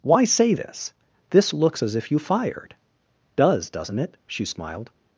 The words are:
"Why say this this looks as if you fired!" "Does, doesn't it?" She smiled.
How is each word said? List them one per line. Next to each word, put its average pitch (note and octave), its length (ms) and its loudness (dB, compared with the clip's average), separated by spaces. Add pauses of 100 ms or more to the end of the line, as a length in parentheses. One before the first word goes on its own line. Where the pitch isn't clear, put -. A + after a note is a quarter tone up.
"Why F3+ 220 4
say A#3 300 2
this - 420 -6 (380)
this - 220 4
looks D#3 300 0
as G#2+ 120 -2
if A2+ 160 -4
you D3 80 2
fired!" - 560 -4 (600)
"Does, C3+ 340 2
doesn't G2 300 -6
it?" E3+ 180 -6 (100)
She - 180 -6
smiled. E2+ 460 -12 (260)